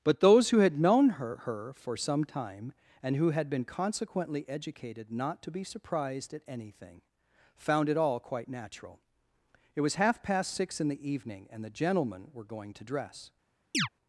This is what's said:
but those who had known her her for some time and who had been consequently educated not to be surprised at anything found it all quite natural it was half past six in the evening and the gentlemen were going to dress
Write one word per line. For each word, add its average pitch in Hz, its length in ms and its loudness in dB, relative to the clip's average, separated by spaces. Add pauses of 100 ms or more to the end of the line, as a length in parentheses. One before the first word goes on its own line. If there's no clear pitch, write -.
but 151 160 4
those 220 300 8
who 233 100 6
had 165 220 4
known 233 300 6
her 127 260 -6
her 117 360 -8
for 120 220 -8
some 147 280 -2
time 113 500 -8 (300)
and 131 120 -2
who 160 160 2
had 147 180 -2
been 135 160 -2
consequently 180 800 -4
educated 117 640 -10
not 131 320 -4
to 170 80 -10
be 185 120 -8
surprised 139 720 -6
at 151 140 -14
anything 101 540 -14 (540)
found 151 340 0
it 151 80 2
all 143 220 2
quite - 280 -8
natural 113 520 -14 (760)
it 151 60 0
was 143 140 2
half 214 260 4
past 190 320 0
six - 280 -4
in 156 60 2
the 143 240 -2
evening 113 400 -6
and 110 120 -10
the 110 60 -10
gentlemen 127 640 -2
were 117 100 -14
going 104 300 -10
to - 100 -16
dress 120 480 -8 (760)